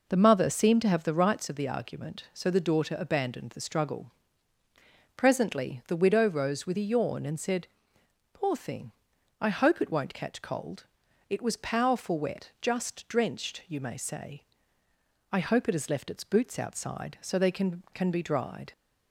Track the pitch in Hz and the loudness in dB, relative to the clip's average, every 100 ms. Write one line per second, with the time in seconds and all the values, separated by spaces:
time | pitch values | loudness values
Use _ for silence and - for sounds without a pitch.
0 | _ 180 214 202 156 - 214 233 220 170 | _ 6 8 8 4 4 6 6 4 2
1 | 160 156 202 214 - 143 135 131 - 139 | 2 4 2 2 -6 -6 -4 -4 -8 -10
2 | 131 - - - 185 185 165 156 147 165 | -12 -12 -18 -4 0 2 2 2 2 -4
3 | 170 156 127 120 127 - - 165 147 - | 0 0 0 -6 -12 -10 -4 -2 -2 -4
4 | - _ _ _ _ _ _ _ _ _ | -10 _ _ _ _ _ _ _ _ _
5 | _ - 262 254 208 139 131 135 - 170 | _ 2 4 4 0 0 -6 -8 -4 2
6 | 190 214 220 151 139 143 - 180 202 240 | 4 6 4 2 -2 -2 -4 -4 0 0
7 | 190 - 139 156 - 185 - _ _ _ | 0 -2 -4 -4 -2 -2 -4 _ _ _
8 | _ _ _ _ 392 320 - 127 123 _ | _ _ _ _ -2 -2 -4 -10 -12 _
9 | _ _ _ _ 214 180 277 339 - 156 | _ _ _ _ -2 4 2 4 0 -2
10 | 131 - 147 - - 120 151 190 _ _ | -2 -8 -10 -10 -8 -8 -8 -14 _ _
11 | _ _ _ 202 233 - - 226 254 247 | _ _ _ -4 -2 -4 -4 0 2 0
12 | - 165 147 - - _ - 240 - - | -2 -4 -4 -6 -16 _ -4 -2 -4 -10
13 | - 226 214 113 - - - 147 127 - | -2 0 0 -2 -10 -12 -10 -6 -6 -6
14 | - 151 - 143 _ _ _ _ _ _ | -8 -8 -10 -16 _ _ _ _ _ _
15 | _ _ _ 196 160 233 233 165 - 143 | _ _ _ -2 2 2 2 -2 -2 -4
16 | - - - 208 254 - - - - - | -4 -12 0 2 2 -6 -6 -6 -8 -8
17 | - - - 190 185 - 190 175 - - | -10 -12 -4 2 2 2 -2 -2 -14 -2
18 | 185 175 160 143 - - 135 - _ _ | 0 0 0 -2 -2 -10 -16 -18 _ _
19 | _ | _